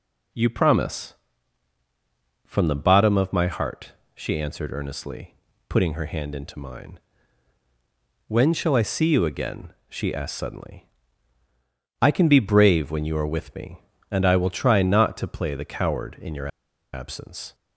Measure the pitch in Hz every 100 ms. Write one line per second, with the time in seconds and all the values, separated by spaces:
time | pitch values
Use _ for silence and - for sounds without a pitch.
0 | _ _ _ 117 117 117 156 110 58 -
1 | - _ _ _ _ _ _ _ _ _
2 | _ _ _ _ _ - 85 73 92 95
3 | 104 101 95 92 87 - 73 - - _
4 | _ - - 80 76 - 78 69 69 69
5 | 71 64 - _ _ _ _ 117 87 76
6 | 76 80 73 71 71 73 67 64 - -
7 | _ _ _ _ _ _ _ _ _ _
8 | _ _ _ 110 147 165 165 131 107 -
9 | 160 139 82 71 60 50 82 _ _ -
10 | 95 76 71 - 58 52 50 82 _ _
11 | _ _ _ _ _ _ _ _ _ _
12 | 131 - 165 143 98 104 104 85 73 78
13 | 78 78 76 78 - - - 87 _ _
14 | _ 98 92 92 92 - 131 104 92 101
15 | 110 - 92 - 80 69 71 - 90 69
16 | 57 - 85 73 69 _ _ _ _ 67
17 | 65 - - 90 - _ _